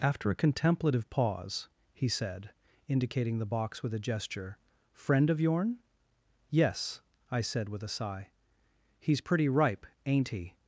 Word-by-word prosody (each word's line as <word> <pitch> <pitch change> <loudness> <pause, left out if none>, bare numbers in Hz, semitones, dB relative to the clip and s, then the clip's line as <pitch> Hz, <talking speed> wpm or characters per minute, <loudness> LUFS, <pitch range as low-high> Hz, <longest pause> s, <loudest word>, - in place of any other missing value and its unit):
After 135 -7 +2
a - - -1
contemplative 150 -5 +3
pause, 100 -7 -1 0.2
he 130 - -1
said, 105 -3 -3 0.4
indicating 125 -4 0
the 110 - -2
box 110 0 -3
with 125 -3 -3
a 110 - -2
gesture, 105 -3 -5 0.3
"Friend 145 +2 +4
of 165 -2 +3
yourn?" 170 +9 +2 0.7
"Yes," 160 -1 +2 0.3
I 125 -1 0
said 110 -1 -2
with 105 +1 -8
a - - -6
sigh. 100 -2 -5 0.7
"He's 150 -5 +2
pretty 155 -2 +2
ripe, 135 -7 +3 0.2
ain't 135 -2 +3
he!" 90 -4 -8
120 Hz, 145 wpm, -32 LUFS, 105-145 Hz, 0.7 s, Friend